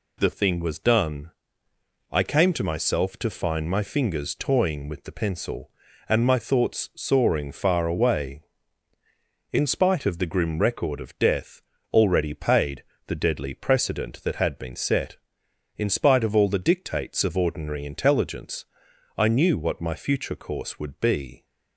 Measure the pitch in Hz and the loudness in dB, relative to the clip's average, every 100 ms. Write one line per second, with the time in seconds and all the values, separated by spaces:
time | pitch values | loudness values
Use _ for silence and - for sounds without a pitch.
0 | _ _ 95 - 98 87 85 78 117 117 | _ _ -2 2 0 2 -2 0 2 2
1 | 78 73 76 _ _ _ _ _ _ _ | 2 -4 -12 _ _ _ _ _ _ _
2 | _ 82 95 147 185 - 95 76 - 82 | _ -2 0 2 2 2 -2 -2 -2 0
3 | 95 - 110 - 85 80 80 98 101 147 | 0 -2 -6 -2 -2 -2 0 -2 -2 -2
4 | 120 78 71 - - 135 87 73 73 76 | 0 -2 -6 -8 -2 0 0 -2 -8 -8
5 | - - 104 90 - 64 - _ _ _ | -10 -4 -4 -4 -8 -8 -10 _ _ _
6 | - 110 123 127 - 127 120 - - - | 0 2 4 0 2 2 2 -4 -12 -12
7 | - 135 117 78 71 - 95 87 85 90 | 0 2 4 0 -4 -2 0 2 0 0
8 | 120 90 69 69 _ _ _ _ _ _ | 0 0 -4 -10 _ _ _ _ _ _
9 | _ _ _ _ _ 127 147 - 185 180 | _ _ _ _ _ -2 0 2 2 2
10 | - 85 87 92 82 80 101 - 80 71 | -2 -2 -2 0 0 2 0 0 -6 -6
11 | 65 - 110 73 - - _ _ _ 113 | -10 0 2 2 -4 -20 _ _ _ 4
12 | 104 85 76 71 - 123 73 69 _ _ | 6 4 2 -4 2 2 2 -6 _ _
13 | - 82 82 71 69 64 - 131 - 73 | -8 0 0 0 -6 -6 0 0 0 -4
14 | 62 - 85 - 90 69 62 60 - 104 | -6 -6 -6 -2 -2 -2 -12 -8 0 0
15 | 69 - _ _ _ _ _ - 104 - | -2 -12 _ _ _ _ _ -6 -4 2
16 | 147 131 113 107 101 95 87 - - 76 | 4 4 4 4 4 2 2 0 -2 -6
17 | 65 - 92 90 87 82 76 73 71 71 | -4 -4 -2 0 0 -2 -6 -6 -6 0
18 | 139 139 92 60 - - - _ _ _ | 2 2 -2 -6 -12 -14 -14 _ _ _
19 | _ - 110 117 180 98 80 78 82 80 | _ 0 2 4 2 2 -2 -2 -4 -4
20 | - 139 - - - 73 - - 73 - | -2 -4 -4 -8 -6 -6 -6 -8 -10 -2
21 | 117 85 65 64 _ _ _ | 0 0 -4 -16 _ _ _